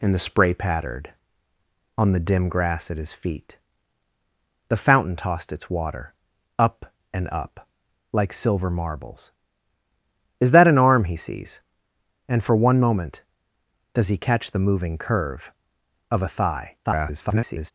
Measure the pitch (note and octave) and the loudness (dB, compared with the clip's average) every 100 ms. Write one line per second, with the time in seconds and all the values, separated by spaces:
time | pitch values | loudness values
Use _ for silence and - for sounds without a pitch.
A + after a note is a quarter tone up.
0 | G2+ F#2 - - F#2 F2 F#2+ E2 C#2+ B1+ | 2 0 0 2 2 2 -4 -4 -4 -10
1 | C#2 _ _ _ _ _ _ _ _ - | -14 _ _ _ _ _ _ _ _ 0
2 | G2+ F#2 E2 F#2+ F2+ F2+ F2 E2 - D#2 | 2 2 2 0 0 0 -2 -4 -6 -8
3 | D#2 - F2+ D2+ - - _ _ _ _ | -8 -6 -8 -8 -12 -20 _ _ _ _
4 | _ _ _ _ _ _ _ A2 - C3+ | _ _ _ _ _ _ _ 0 4 2
5 | E2+ E2+ F#2+ E2+ - D2+ - F2 D#2+ C2 | 2 -6 -6 -6 -8 -12 -6 -6 -6 -10
6 | B1 _ _ _ _ - A2+ _ - _ | -16 _ _ _ _ 0 0 _ -20 _
7 | _ F#2+ F2+ D#2+ - - _ _ _ _ | _ -8 -6 -6 -10 -16 _ _ _ _
8 | _ A2 G2+ - A#2+ G2 F2+ F2 E2 D2 | _ -2 0 0 0 0 -2 -4 -6 -8
9 | A#1+ G#1 - _ _ _ _ _ _ _ | -14 -16 -20 _ _ _ _ _ _ _
10 | _ _ _ _ B2+ D#3 F3 C#3 B2+ C3 | _ _ _ _ 6 8 8 6 6 4
11 | F2 E2+ - G1+ G1+ - _ _ _ _ | 2 -4 -8 -10 -12 -16 _ _ _ _
12 | _ _ - A#2+ - A2 A#2+ B2+ A#2+ G#2 | _ _ -2 -2 2 4 6 4 2 0
13 | D#2+ - _ _ _ _ _ _ _ - | -4 -12 _ _ _ _ _ _ _ -2
14 | G2 G2+ - A#2 - F#2+ G2 G2 E2+ D#2+ | 0 0 0 -2 -2 -2 0 0 -2 -6
15 | - A2 D2 C2 - _ _ _ _ _ | -2 -2 -2 -8 -16 _ _ _ _ _
16 | _ G#2+ F#2 - F#2 C#2+ A#1+ _ - D#2 | _ -4 -4 -2 -2 -2 -12 _ -4 -2
17 | D2+ D2+ - G#2 A#2 F#2+ D#2 | -4 -6 -2 -2 -2 -8 -8